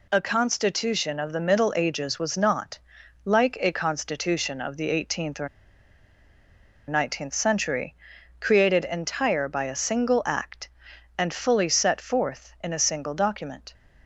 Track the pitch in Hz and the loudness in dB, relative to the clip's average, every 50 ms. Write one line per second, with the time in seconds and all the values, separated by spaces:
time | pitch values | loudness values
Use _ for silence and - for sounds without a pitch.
0 | _ _ - 196 - - - 226 240 240 - - 233 202 190 - - 226 220 - | _ _ 0 0 2 2 0 0 2 0 0 0 0 0 0 0 -2 0 0 0
1 | - 156 147 147 147 156 156 165 170 175 196 214 226 214 - 170 170 165 151 - | -2 -2 -2 -4 -4 -4 -2 -2 4 4 4 4 4 2 2 2 0 0 0 -2
2 | 143 139 - - 165 156 - 185 202 214 180 131 - - - - _ _ - - | -4 -4 -4 -4 -4 -4 0 2 2 2 2 0 -4 -10 -16 -20 _ _ -20 -20
3 | - - _ _ - 196 208 220 247 262 247 - - 185 165 - 170 160 156 147 | -20 -20 _ _ 0 2 4 4 4 2 0 -2 -2 -2 -2 0 -2 -2 -2 -4
4 | - - 151 - - 180 170 160 - - 139 135 123 147 139 151 156 151 156 165 | -6 -8 -8 -4 -2 -2 -2 -2 -2 -6 -6 -6 -8 -8 -6 -4 -2 -2 -2 -2
5 | - _ - - 165 151 143 - 147 139 _ _ _ - - _ _ _ - - | -2 _ -6 -4 -4 -6 -6 -6 -8 -10 _ _ _ -20 -20 _ _ _ -20 -20
6 | - _ _ _ - - - - - _ - - - - _ - - - 151 151 | -20 _ _ _ -20 -20 -20 -20 -20 _ -20 -20 -20 -20 _ -20 -10 -2 0 0
7 | 143 - - - 151 135 - - - 220 214 202 - - 139 123 - - _ _ | 0 0 -4 -8 -8 -6 -4 0 2 2 2 2 0 -2 -2 -2 -4 -6 _ _
8 | - - - - - - - - - - 220 202 196 196 185 175 170 - 175 170 | -20 -20 -20 -20 -20 -20 -18 -8 2 4 6 6 6 6 4 2 2 0 -6 -4
9 | 165 - - - 269 247 185 147 139 139 - 139 135 131 135 - - - 226 240 | -4 -6 -4 -2 0 2 2 0 0 -2 -2 -4 -4 -4 -4 -4 -4 0 0 0
10 | 240 240 247 240 - - 151 - - - - - - - _ _ - - - - | 2 2 2 2 2 0 -2 -2 -4 -6 -12 -18 -18 -18 _ _ -20 -20 -20 -20
11 | - _ _ - 180 175 - - - 254 240 214 185 160 - - - 190 170 - | -20 _ _ -2 -2 -2 -2 -2 2 2 4 4 4 2 2 2 2 2 0 0
12 | - - 247 254 196 135 139 - - - - _ - 175 165 156 - - 160 151 | -2 -2 0 0 0 0 -4 -8 -18 -20 -16 _ -6 -6 -2 -2 -2 -2 -2 -4
13 | 139 147 147 160 196 214 208 - 170 143 131 - _ - - _ _ - _ - | -6 -6 0 0 0 0 0 -4 -10 -10 -10 -12 _ -20 -20 _ _ -20 _ -20
14 | - | -20